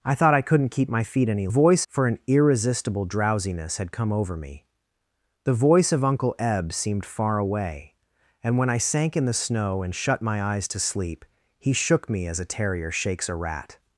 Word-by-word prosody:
I 135 - +1
thought 155 +1 +6
I 145 - +5
couldn't 135 -2 +2
keep 135 +1 -1
my 115 0 0
feet 125 +1 0
any 100 -3 -2
voice, 165 - +5
for 130 -3 0
an 115 - -2
irresistible 125 -6 +2
drowsiness 100 -4 -2
had 95 -4 -7
come 115 -2 -3
over 105 -5 -2
me. 75 -1 -14 0.8
The 135 - +2
voice 160 +8 +5
of 145 -4 +2
Uncle 135 -2 +1
Eb 105 -8 -2
seemed 100 -1 -2
far 110 -1 -2
away, 95 -7 -4 0.5
and 120 +2 +1
when 130 -1 +2
I 120 0 +1
sank 155 +6 +1
in 135 -5 +1
the 120 - 0
snow 100 -5 -1
and 90 0 -6
shut - - 0
my 105 -2 -2
eyes 100 -1 -2
to 100 - -5
sleep 90 -4 -3 0.4
he 135 - 0
shook 160 +4 +2
me 95 -6 -3
as 85 +2 -4
a 90 - -6
terrier 90 -4 -4
shakes 90 +1 -2
a 90 - -4
rat. 80 -2 -8
110 Hz, 200 wpm, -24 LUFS, 95-130 Hz, 0.8 s, thought